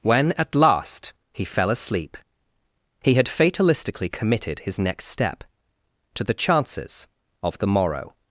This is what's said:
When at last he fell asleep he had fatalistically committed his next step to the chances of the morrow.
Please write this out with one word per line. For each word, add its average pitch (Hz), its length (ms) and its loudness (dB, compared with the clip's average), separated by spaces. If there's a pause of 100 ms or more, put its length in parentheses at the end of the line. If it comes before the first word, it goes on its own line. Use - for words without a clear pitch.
When 131 280 2
at - 240 -4
last 139 580 2 (180)
he - 140 -6
fell 95 240 0
asleep 98 480 -2 (840)
he 131 120 4
had 127 140 2
fatalistically - 800 0
committed 110 500 -2
his - 180 -6
next 92 280 -2
step - 380 -4 (720)
to - 100 -4
the 110 120 -2
chances - 720 -2 (340)
of - 160 -4
the 98 100 0
morrow. 90 460 0 (160)